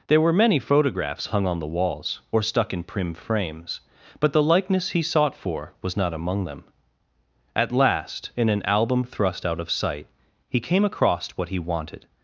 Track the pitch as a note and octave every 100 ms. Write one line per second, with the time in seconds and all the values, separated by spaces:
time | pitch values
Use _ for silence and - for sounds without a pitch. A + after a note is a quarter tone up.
0 | - D#3 D#3+ F3 A3+ D#3 - C#3+ C#3+ F2+
1 | D2 D2 - G#2 F#2+ F2 D#2 E2 F2+ D2+
2 | - - _ A2+ G#2 - G#2+ F2+ E2 G#2
3 | F2+ D#2+ - A2 E2+ D#2+ E2+ - _ _
4 | - - D3+ D#3 D3+ F3 F#3+ F#3 - E3+
5 | D#3+ D#3 D3 - F#2 D#2 D2+ _ F#2+ F#2+
6 | F2+ D#2+ F2 G2+ F2 C#2+ - _ _ _
7 | _ _ _ _ _ - A#2 B2 C3 E2+
8 | - - - - A2+ G#2 - G#2 A2+ B2+
9 | B2 - G2 - F2 E2 E2+ - F#2 D2
10 | - _ _ _ _ B2 - F#3 G3+ -
11 | A2 F2 - - F2 F#2 E2 E2 D#2 D2+
12 | _ _